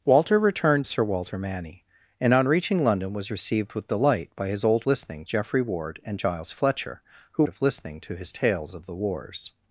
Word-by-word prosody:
Walter 155 +10 +6
returned 155 - +3
Sir 115 - +1
Walter 95 -2 -3
Manny, 95 -3 -8 0.4
and 125 -1 +5
on 130 +1 +6
reaching 170 +2 +2
London 95 -4 +1
was 100 -1 -5
received 110 0 0
with - - -7
delight - - +2
by 100 - -4
his 100 +1 -3
old 115 +1 +3
listening 80 - 0
Geoffrey 115 +6 -1
Ward 85 -9 -6
and 105 -3 -6
Giles 85 -3 -2
Fletcher, 135 - -2 0.3
who 155 - +3
of - - -15
listening 80 - 0
to - - -9
his 90 0 -1
tales 75 +3 -1
of 85 0 -14
the 90 - -9
wars. 100 0 -5
105 Hz, 190 wpm, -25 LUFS, 90-135 Hz, 0.4 s, Walter